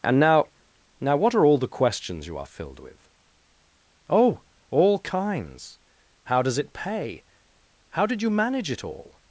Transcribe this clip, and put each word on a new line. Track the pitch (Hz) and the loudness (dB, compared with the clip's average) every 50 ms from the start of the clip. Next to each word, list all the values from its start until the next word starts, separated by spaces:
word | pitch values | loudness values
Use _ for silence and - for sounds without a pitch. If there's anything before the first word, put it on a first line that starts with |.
| - | 0
And | - 127 135 | 2 2 4
now | 151 160 160 156 - - _ _ _ _ _ _ _ _ _ _ | 4 6 6 4 2 0 _ _ _ _ _ _ _ _ _ _
now | 131 139 143 | -2 0 0
what | 143 185 240 247 | 2 2 2 2
are | 220 165 | 4 4
all | 147 147 131 | 4 4 4
the | 127 | 0
questions | 120 - - 131 120 107 - - - 90 80 73 | -6 -2 0 0 0 0 -2 -8 -10 -10 -10 -10
you | 82 80 | -10 -10
are | 71 71 | -12 -12
filled | - - - 82 69 65 - | -12 -12 -14 -12 -12 -12 -18
with?" | 67 62 - _ _ _ _ _ _ _ _ _ _ _ _ _ _ _ _ _ _ _ _ _ _ - | -20 -20 -20 _ _ _ _ _ _ _ _ _ _ _ _ _ _ _ _ _ _ _ _ _ _ 0
"Oh, | - 208 247 233 156 - _ _ _ _ _ _ | 2 4 4 4 2 -2 _ _ _ _ _ _
all | 107 139 175 202 202 190 | 2 4 4 4 2 0
kinds. | - - - 185 196 208 202 139 87 69 65 - - - - _ _ _ _ _ _ _ _ _ _ | -2 -4 -4 -4 -2 -2 -4 -6 -8 -10 -14 -18 -20 -20 -20 _ _ _ _ _ _ _ _ _ _
How | - 123 127 | 0 0 0
does | 127 131 117 | 0 0 -2
it | 135 - - _ | -2 -6 -6 _
pay? | - - 190 214 214 147 113 87 - _ _ _ _ _ _ _ _ _ _ _ _ _ _ | -12 -10 -8 -6 -6 -6 -8 -10 -12 _ _ _ _ _ _ _ _ _ _ _ _ _ _
How | - 165 202 | -2 -2 -2
did | 208 247 208 220 | -2 -2 -2 -2
you | 226 | -2
manage | 208 208 214 247 262 269 202 147 | 0 0 0 -2 -2 -4 -4 -6
it | 123 - - | -8 -6 -8
all? | 85 - - - - _ _ _ _ | -12 -12 -12 -16 -20 _ _ _ _